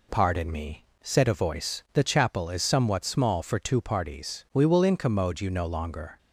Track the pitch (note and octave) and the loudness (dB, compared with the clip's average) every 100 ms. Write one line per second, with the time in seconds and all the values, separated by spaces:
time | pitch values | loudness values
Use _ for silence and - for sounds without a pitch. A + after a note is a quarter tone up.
0 | _ - F2+ E2+ D#2+ D#2 D2+ D2+ _ _ | _ 2 2 2 -2 -6 -8 -12 _ _
1 | - - A#2+ G2 F2 E2+ - - _ - | -2 2 2 2 -2 -2 -6 -8 _ -2
2 | C3+ D#3 A#2+ G2+ E2+ F2+ - C#3 A#2 F#2+ | 2 2 2 -2 -6 -4 0 2 2 0
3 | - - A#2+ F2+ - A2 - B2+ - G2+ | -2 0 0 0 -2 -4 0 -2 0 -4
4 | D#2 C#2 - - _ C3+ D3+ F3 F#3+ F#3 | -4 -10 -12 -12 _ 2 4 6 4 2
5 | B2+ G2+ F#2 E2+ G2 F#2 E2+ E2 E2 D#2+ | 0 0 0 -2 -4 -2 -2 -4 -4 -8
6 | D2+ - _ | -12 -16 _